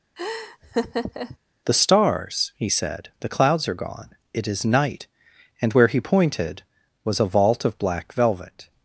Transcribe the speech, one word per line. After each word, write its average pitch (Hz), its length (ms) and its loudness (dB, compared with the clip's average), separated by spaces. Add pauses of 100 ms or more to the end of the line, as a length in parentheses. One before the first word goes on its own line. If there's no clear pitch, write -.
(1700)
"The - 80 0
stars," 165 840 0
he 110 100 -4
said. - 400 -6 (140)
"The - 80 -6
clouds 147 400 0
are 92 40 -4
gone; - 420 -10 (180)
it 107 140 -4
is 101 180 -4
night!" 123 420 0 (540)
And 113 100 0
where 120 180 8
he 127 120 0
pointed 139 640 0 (420)
was 107 140 -2
a 107 80 4
vault 101 380 2
of 113 120 0
black 87 360 -6
velvet. 107 580 -2 (140)